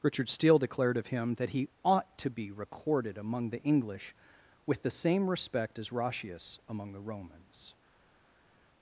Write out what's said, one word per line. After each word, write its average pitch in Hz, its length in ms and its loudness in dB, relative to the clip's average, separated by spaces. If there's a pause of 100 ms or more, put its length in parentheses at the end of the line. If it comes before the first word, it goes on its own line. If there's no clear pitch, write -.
Richard 139 280 2
Steele 160 280 6
declared 123 400 2
of 113 100 -4
him 120 280 0
that 123 160 -2
he" 135 180 0 (160)
ought 185 320 4
to - 120 -4
be 110 200 -6
recorded" 104 680 -2
among 113 320 -2
the 117 100 -8
English" 123 540 2 (500)
with 143 160 0
the 131 80 0
same 185 400 2
respect 131 480 -2
as 110 140 -8
Roscius 117 760 -6
among 104 260 -8
the 98 80 -12
Romans." 92 760 -12 (1080)